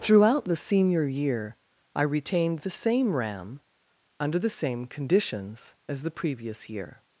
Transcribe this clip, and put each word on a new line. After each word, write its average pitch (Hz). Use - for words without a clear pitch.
Throughout 214
the 175
senior 185
year 131
I 147
retained 156
the 185
same 233
ram, 110
under 151
the 208
same 120
conditions 127
as 139
the 156
previous 117
year. 98